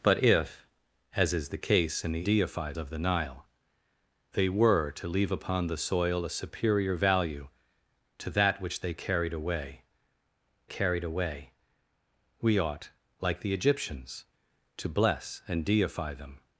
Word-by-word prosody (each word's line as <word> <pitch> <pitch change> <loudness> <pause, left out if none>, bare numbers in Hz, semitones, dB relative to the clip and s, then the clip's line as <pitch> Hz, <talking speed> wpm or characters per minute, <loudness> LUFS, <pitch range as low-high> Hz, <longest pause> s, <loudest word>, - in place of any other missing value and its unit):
But - - +5
if, - - +4 0.5
as - - +3
is 80 -5 -2
the - - -5
case 80 -2 +2
in 85 - -2
the 85 +3 -4
deify 95 -7 +1
of 80 -4 -6
the 80 - -7
Nile, 80 -6 -2 0.9
they 95 -1 +2
were 100 -7 +4
to 75 - -8
leave 95 +3 0
upon 95 -2 -1
the 85 -1 -3
soil 90 +2 0
a - - -5
superior 100 -1 0
value 85 -7 +1 0.7
to - - -6
that 100 -1 +3
which 90 -1 -4
they 90 -2 -3
carried 85 -1 -1
away 75 -5 -5 0.8
carried 90 -3 -1
away, 80 -4 -4 0.9
we 110 -3 +4
ought, 75 -5 -3 0.3
like - - -1
the 100 - -2
Egyptians, 90 - -1 0.5
to - - -4
bless - - 0
and 80 -2 -2
deify 95 -7 +1
them. 70 -1 -15
85 Hz, 145 wpm, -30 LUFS, 75-95 Hz, 0.9 s, But